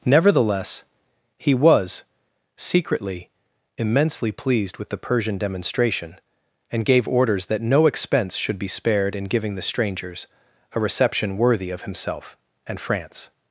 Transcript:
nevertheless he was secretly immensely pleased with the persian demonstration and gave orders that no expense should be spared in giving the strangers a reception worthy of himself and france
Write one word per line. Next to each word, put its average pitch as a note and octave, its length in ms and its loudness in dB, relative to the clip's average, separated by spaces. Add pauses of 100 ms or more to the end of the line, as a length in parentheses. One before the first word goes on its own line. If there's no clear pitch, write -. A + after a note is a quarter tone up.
nevertheless B2+ 760 2 (540)
he C#3 180 2
was B2+ 480 4 (520)
secretly - 760 -2 (480)
immensely A#2+ 540 0
pleased G#2+ 460 -2
with - 120 -10
the G2+ 80 -4
persian G#2 420 -2
demonstration F#2+ 800 -2 (520)
and A2+ 140 -2
gave B2+ 220 4
orders A#2 400 2
that G#2+ 140 -2
no C3+ 260 4
expense A#2 480 0
should G2+ 240 -4
be G2 80 -4
spared G2+ 480 0
in G2 100 -6
giving G#2 300 -2
the F#2+ 60 -8
strangers F#2 680 -4 (460)
a A#2 60 0
reception A2 580 0
worthy G#2 340 2
of F2+ 100 -8
himself - 560 -6 (300)
and G#2 120 -8
france - 520 -6 (180)